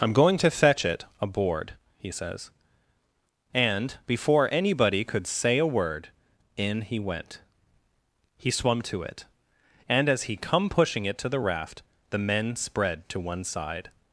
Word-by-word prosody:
I'm 110 0 +2
going 170 +8 +6
to 170 - +6
fetch 145 -3 +5
it 85 - -2 0.2
aboard," 95 -5 -2 0.2
he - - -11
says. - - -8 1.0
And 120 0 +2
before 140 +4 +3
anybody 150 - +3
could 105 -5 -4
say 120 +5 +2
a 160 - +4
word, 80 - -2 0.5
in 105 +2 -1
he 110 +1 -5
went. 95 -5 -7 1.0
'He 125 - -1
swum 120 -1 +2
to - - -6
it, - - -11 0.6
and 135 +4 +4
as 130 -2 +3
he 110 -6 -5
come 175 - +1
pushing 160 - +2
it 100 0 -3
to - - -4
the 140 +1 -1
raft, 90 -9 -4 0.3
the 105 - -1
men 105 +3 0
spread 95 -7 -2
to - - -5
one 90 0 -6
side. - - -6
115 Hz, 155 wpm, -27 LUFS, 100-140 Hz, 1.0 s, going